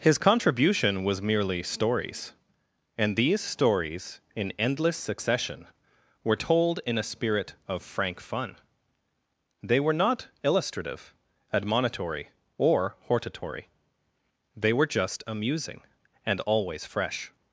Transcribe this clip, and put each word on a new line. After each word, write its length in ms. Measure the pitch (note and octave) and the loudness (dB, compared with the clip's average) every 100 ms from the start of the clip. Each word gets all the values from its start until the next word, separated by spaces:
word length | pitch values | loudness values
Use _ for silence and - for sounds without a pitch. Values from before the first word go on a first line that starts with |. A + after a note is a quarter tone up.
His 160 | D#3+ D3 | 6 6
contribution 840 | G3 A#3 - A#2+ D#3 G#3 G#2 G2 | 4 6 2 4 2 4 2 2
was 180 | F#2+ F#2+ | 0 0
merely 400 | G#2 G#2+ G2 F2+ | 2 2 2 -2
"stories", 720 | - - A2 A#2+ - - - _ _ _ _ _ _ - | -4 0 0 0 -4 -10 -14 _ _ _ _ _ _ 0
and 180 | G#2 | 2
these 240 | G2+ C3 G#3+ | 4 2 2
stories 800 | - - B2+ G2 D#2+ E2+ - - _ | -2 2 4 4 0 -6 -12 -18 _
in 160 | - G2 - | -6 -6 -2
endless 400 | A#2 C#3 E3 E3 | -2 0 -2 -2
succession 720 | - G2+ - A#2+ - D#2 D#2+ _ _ _ _ _ | -6 -4 0 0 -2 -8 -16 _ _ _ _ _
were 120 | A2+ | 0
told 440 | A2 - E3 E3+ E3 - | 0 2 2 2 -2 -2
in 100 | A#2 | -2
a 60 | |
spirit 500 | G#2+ - A2+ G#2 F#2 - - | -4 -4 0 0 -2 -12 -6
of 160 | F#2 | -6
frank 360 | - - F#2+ F2+ | -6 -2 -2 -4
fun. 360 | - A2+ A#2+ - _ _ _ _ _ _ _ _ _ _ | -8 -6 -6 -12 _ _ _ _ _ _ _ _ _ _
They 180 | G2+ B2+ | 0 2
were 140 | D3 | 2
not 360 | D#3 G3+ C4 - _ | 2 2 0 -8 _
illustrative, 720 | C#3+ F3+ - - D2+ C2+ - _ _ _ _ | 0 0 0 -6 -8 -10 -14 _ _ _ _
admonitory, 760 | G#2 G2+ A2+ B2 - F2 D2+ - _ _ - | -2 0 0 0 -2 -6 -6 -10 _ _ 0
or 380 | D3 C#3+ F#2+ - - | 2 2 0 -6 -2
hortatory. 600 | A#2+ - - E2+ D2 - _ _ _ _ _ _ _ _ | -2 -2 -8 -10 -10 -14 _ _ _ _ _ _ _ _
They 160 | - G#2+ | -2 0
were 140 | A#2+ | 2
just 360 | D3+ A2 F#2+ - - | 2 2 -2 -4 -8
amusing, 540 | G#2+ A2 D#3 - - _ _ _ _ | -4 -4 -4 -8 -14 _ _ _ _
and 140 | - F#2+ | -4 -2
always 440 | - A2 F#2 D#2 | 2 0 0 -6
fresh. 480 | - G#2 F2+ - - _ _ | -6 -4 -4 -6 -12 _ _